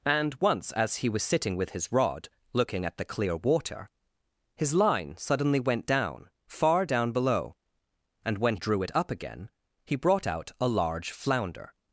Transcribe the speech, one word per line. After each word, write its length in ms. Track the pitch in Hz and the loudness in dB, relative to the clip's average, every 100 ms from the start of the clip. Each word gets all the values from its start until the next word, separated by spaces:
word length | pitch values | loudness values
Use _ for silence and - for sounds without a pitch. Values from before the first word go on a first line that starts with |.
And 300 | 143 151 151 131 | 0 0 0 0
once 300 | 202 117 - | 0 0 -4
as 260 | - 113 - | -2 -2 0
he 120 | 123 | -2
was 140 | 104 | -2
sitting 320 | - 170 - | 0 0 0
with 160 | 90 92 | -2 -4
his 200 | 92 - | -4 -2
rod, 380 | 123 113 69 - _ _ | 0 0 -2 -12 _ _
looking 320 | 120 120 95 | 0 0 0
at 120 | 90 - | -4 -4
the 80 | |
clear 320 | 92 - 98 82 | -8 -2 0 0
water, 500 | 110 156 - - - _ _ _ _ _ _ | 2 0 0 -10 -12 _ _ _ _ _ _
his 180 | - 151 | -6 0
line 420 | 160 208 117 76 73 | 4 4 2 -4 -10
suddenly 420 | - 139 143 139 | -2 2 4 4
went 260 | 127 120 | 2 0
down, 440 | - 135 101 65 - _ _ | 0 0 0 -6 -18 _ _
far 380 | - 156 175 | 0 2 4
down 260 | 180 123 117 | 2 2 2
below, 440 | 120 131 104 60 - _ _ _ _ _ _ | 2 2 0 -2 -12 _ _ _ _ _ _
and 120 | 113 101 | -6 0
when 180 | 117 104 | 0 0
drew 280 | 107 104 | 0 0
it 100 | 92 | 2
up 160 | 156 175 | -2 -2
again 400 | 95 67 57 107 _ _ _ - | -6 -8 -10 -14 _ _ _ -4
he 100 | 135 | 0
brought 300 | 170 190 104 | 2 2 0
out 260 | 82 - - | -4 -6 -2
a 80 | 127 | 0
large 440 | 107 82 82 85 | 2 0 -2 -8
Flounder. 600 | - 135 127 95 62 50 _ _ | -6 -2 0 -2 -8 -16 _ _